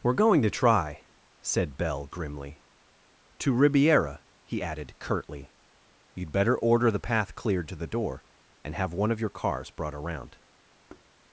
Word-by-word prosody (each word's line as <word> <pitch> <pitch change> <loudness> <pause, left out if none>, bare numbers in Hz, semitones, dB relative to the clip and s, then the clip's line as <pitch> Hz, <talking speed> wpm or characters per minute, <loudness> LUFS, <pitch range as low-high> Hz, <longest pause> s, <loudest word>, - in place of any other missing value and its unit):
"We're 125 - +3
going 210 - +6
to 110 - +3
try," 105 -11 +2 0.4
said 75 -8 -1
Bell 75 -4 -3
grimly. 75 -2 -10 0.7
To 135 - +1
Ribiera 140 - +5 0.2
he - - -4
added 75 -3 -7
curtly, 70 -1 -6 0.6
"You'd 90 -4 -8
better 100 +8 +3
order 115 0 +4
the 105 - -2
path 110 -4 -1
cleared 95 -7 -2
to - - -8
the 85 +1 -7
door, 115 +3 -4 0.4
and 75 - -8
have 95 0 -2
one 100 +5 +1
of 115 -2 -1
your 110 -3 -2
cars - - -4
brought 75 -2 -6
around." 75 -1 -8
95 Hz, 155 wpm, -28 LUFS, 75-115 Hz, 0.7 s, going